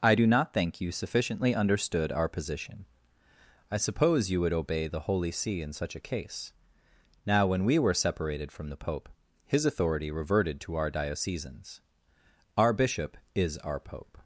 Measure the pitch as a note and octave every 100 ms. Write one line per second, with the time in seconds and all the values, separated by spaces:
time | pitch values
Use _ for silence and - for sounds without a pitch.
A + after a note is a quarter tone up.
0 | A#2 A2 A2+ A#2+ D#3 - F2 - F2 -
1 | F#2+ A#2 B2 A2+ B2+ A2 G2+ G2+ - E2+
2 | D#2 D#2 E2 - D2+ D2+ - - - _
3 | _ _ _ _ - _ _ G#2 - -
4 | E3 D#3+ F#2 F2+ E2+ E2 D#2 D#2+ D#2 D#2+
5 | - F#2+ F2 - A2 F#2 D2+ D2 F2 -
6 | - A2+ D2+ - - _ _ _ _ _
7 | _ _ - G#2 G2 F#2 G2+ D#3+ A#2 F2
8 | F2 - D#2 D2 D2 - D2+ C#2+ - D2
9 | - - _ _ _ D3 D3+ - E2 D#2
10 | D2+ D#2 D2+ G#2 E2+ C#2+ - E2 D#2 D2+
11 | D2 D2+ - F2 D2 B1 - - _ _
12 | _ _ _ _ _ - A#2 A2 C3 -
13 | D2+ - _ G2 E2+ D2 - C#2+ - -
14 | - -